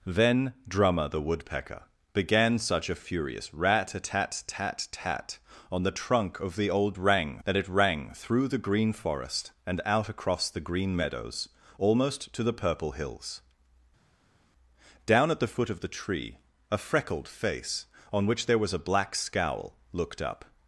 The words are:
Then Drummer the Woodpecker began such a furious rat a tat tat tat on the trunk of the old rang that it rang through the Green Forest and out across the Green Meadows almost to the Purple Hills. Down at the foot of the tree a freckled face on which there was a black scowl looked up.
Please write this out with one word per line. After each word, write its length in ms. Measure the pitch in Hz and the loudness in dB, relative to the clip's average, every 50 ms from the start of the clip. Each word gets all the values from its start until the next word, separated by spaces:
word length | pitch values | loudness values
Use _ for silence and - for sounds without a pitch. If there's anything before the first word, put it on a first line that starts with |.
| _ | _
Then 480 | 95 87 101 113 120 120 127 135 131 - _ _ | 0 2 4 4 6 4 2 0 -2 -6 _ _
Drummer 400 | - 90 98 101 92 90 82 76 71 | -4 2 4 4 6 6 4 0 0
the 120 | - 80 | -2 -2
Woodpecker 640 | 73 80 82 78 - - - 67 - - - - - _ _ _ _ _ _ | 0 0 -2 -2 -2 -6 -6 -6 -6 -8 -16 -16 -16 _ _ _ _ _ _
began 440 | 101 92 - 107 110 113 117 120 | -2 2 4 4 4 6 4 2
such 320 | 110 - - 95 82 - - | 0 0 0 0 0 0 -2
a 60 | 87 | -6
furious 580 | - - - 92 85 76 67 58 52 - - - | -6 -6 -6 -4 -4 -2 -4 -6 -8 -12 -12 -4
rat 400 | 76 87 95 104 110 95 - - | 0 4 4 4 4 2 -2 -8
a 60 | 95 | -8
tat 440 | - - - 98 - - - - - | -6 -2 0 0 0 -2 -4 -8 -8
tat 400 | - - - 98 98 - - - - | -8 -6 -4 -4 -4 -4 -6 -8 -10
tat 460 | - - - 90 73 - - - - - _ _ - - - - | -10 -6 -4 -4 -4 -4 -6 -12 -16 -16 _ _ -20 -20 -10 -6
on 120 | 92 90 92 | -4 0 0
the 80 | 95 | 0
trunk 480 | 90 - - - 127 117 101 87 - - | -2 -2 0 2 2 2 2 0 -4 -6
of 160 | - 95 82 | -6 -6 -2
the 160 | 104 101 98 | 0 0 2
old 260 | 87 101 101 104 92 | 4 2 2 2 0
rang 440 | 92 90 101 98 95 82 73 64 - - | 0 2 4 4 4 2 -2 -6 -6 -2
that 120 | 101 92 | 0 0
it 120 | 98 92 | 0 0
rang 440 | 92 90 98 98 98 82 76 65 53 - | 2 4 4 4 4 4 0 -4 -10 -14
through 320 | - - - 117 127 135 | -16 -2 0 2 2 2
the 100 | 131 135 | 2 -2
Green 340 | 117 101 98 101 107 110 110 | -2 0 0 2 2 2 2
Forest 600 | 104 - - 82 76 67 64 65 - - - - _ _ _ | 0 -2 -2 -2 -2 -2 -4 -4 -6 -6 -6 -8 _ _ _
and 120 | 90 92 87 - | -4 -4 -2 0
out 240 | 104 104 110 104 104 | 2 2 2 0 -2
across 400 | 104 - - 98 90 - - - | -8 -4 0 0 0 0 -2 -4
the 100 | - 87 | -4 -6
Green 360 | 78 - 87 92 95 95 92 | -4 -2 -2 0 0 0 2
Meadows 540 | 87 80 - 65 60 55 58 - - - - _ _ _ - - | 0 0 0 -2 -6 -8 -8 -8 -10 -10 -10 _ _ _ -20 -4
almost 560 | - 95 104 113 120 131 143 - - - - - | 2 4 4 6 4 4 2 -2 -6 -12 -10 -6
to 80 | - | -2
the 120 | 113 120 113 | 0 0 0
Purple 380 | - - 87 80 - 80 76 | 2 0 0 0 0 -4 -6
Hills. 500 | 67 78 76 65 55 - - - - - _ _ _ _ _ _ _ _ _ _ _ _ _ _ _ _ _ _ _ _ _ _ _ _ _ _ _ _ - - - _ _ | -4 -6 -6 -6 -8 -10 -12 -12 -14 -14 _ _ _ _ _ _ _ _ _ _ _ _ _ _ _ _ _ _ _ _ _ _ _ _ _ _ _ _ -20 -20 -20 _ _
Down 240 | - 110 117 143 165 | 6 6 6 8 6
at 80 | 156 - | 4 0
the 80 | 127 | 0
foot 240 | 110 - - 120 107 | -2 2 0 0 0
of 80 | 101 87 | 0 -6
the 80 | - | -6
tree 500 | - - - - - 95 76 62 55 - - _ _ _ _ _ _ | -8 -8 -8 -4 -2 -2 -2 -2 -6 -12 -16 _ _ _ _ _ _
a 60 | 107 | -4
freckled 500 | 101 - - - 151 - - 92 73 - | -4 -2 0 0 0 2 0 -4 -4 -4
face 600 | - - - - 104 73 62 - - - - - _ _ - - - - | -10 -8 -4 -2 -2 -2 -2 -6 -8 -8 -8 -10 _ _ -20 -10 -2 0
on 140 | 101 101 | 2 2
which 180 | 104 117 117 - | 2 0 0 2
there 140 | - 120 110 | 2 4 4
was 140 | 107 90 95 | 4 2 -2
a 60 | 82 | -4
black 360 | - 90 95 98 98 - - | 0 2 2 2 2 0 -4
scowl 600 | - - - - 101 87 76 64 50 50 - - _ _ _ | -6 -6 -2 0 0 0 0 -2 -4 -6 -10 -14 _ _ _
looked 300 | - 87 82 - - - | -2 -2 -2 -2 -4 -6
up. 240 | 82 60 - - - - _ _ _ | -6 -6 -6 -8 -16 -20 _ _ _